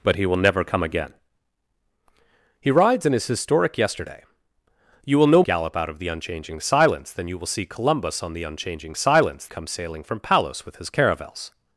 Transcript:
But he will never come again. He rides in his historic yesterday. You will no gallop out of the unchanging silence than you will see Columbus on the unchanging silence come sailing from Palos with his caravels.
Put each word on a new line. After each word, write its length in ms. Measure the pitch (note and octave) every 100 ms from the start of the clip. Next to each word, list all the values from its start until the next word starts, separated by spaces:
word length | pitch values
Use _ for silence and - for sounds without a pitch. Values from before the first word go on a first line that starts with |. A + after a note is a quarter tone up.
But 120 | G2+
he 100 | F#2
will 120 | F#2+ F2+
never 260 | G2 F#2
come 200 | F2 F#2+
again. 300 | E2 E2+ C#2+ _ _ _ _ _ _ _ _ _ _ _ _ _ _ _
He 120 | C#3+
rides 340 | C#3 G#3 B3+
in 80 | D3+
his 140 | A#2+ -
historic 500 | A#2 - D#3 F3 -
yesterday. 460 | G#2+ - D2+ C#2+ _ _ _ _ _ _ _ _
You 140 | - C#3+
will 100 | D3
no 140 | E3+
gallop 360 | - F2 D#2+ E2+
out 120 | D#2+
of 100 | D#2
the 100 | E2+
unchanging 520 | E2 - E2 D#2 D#2+
silence 520 | - C#3 D#3 D2+ -
than 160 | - F2
you 100 | F2+
will 80 | F2
see 200 | - F#2
Columbus 560 | - B2 D3+ E2+ -
on 120 | F2
the 100 | E2
unchanging 500 | E2 D2+ - D#2+ D#2+
silence 520 | D2+ C#3 D#3 G2+ C#2+
come 220 | - - E2
sailing 360 | - E2+ D#2
from 180 | - -
Palos 440 | - F3+ D#2 -
with 120 | - -
his 120 | -
caravels. 600 | - B2+ D#2 D2 - - _ _